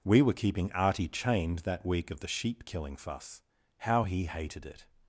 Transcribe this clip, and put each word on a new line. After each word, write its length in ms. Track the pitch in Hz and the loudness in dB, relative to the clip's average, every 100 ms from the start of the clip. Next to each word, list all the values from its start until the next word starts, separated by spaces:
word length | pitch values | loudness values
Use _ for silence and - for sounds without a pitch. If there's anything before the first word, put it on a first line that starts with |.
"We 180 | 95 117 | 8 8
were 120 | 135 | 8
keeping 380 | 95 104 95 90 | 4 0 0 -2
Artie 360 | 92 98 95 82 | 2 2 2 -4
chained 520 | - 123 110 82 82 | -2 0 2 0 -2
that 260 | 95 90 | -2 -4
week 240 | 90 87 85 | 0 -2 -2
of 120 | - | -10
the 60 | - | -6
sheep 380 | - 113 120 | -4 -4 -6
killing 320 | - 90 76 69 | -8 -8 -8 -8
fuss. 460 | - 73 - - _ _ _ _ | -10 -10 -12 -20 _ _ _ _
How 260 | - 117 | 0 2
he 220 | 104 92 82 | 2 0 -2
hated 380 | 80 80 78 - | -4 -8 -8 -14
it! 200 | - - _ | -16 -20 _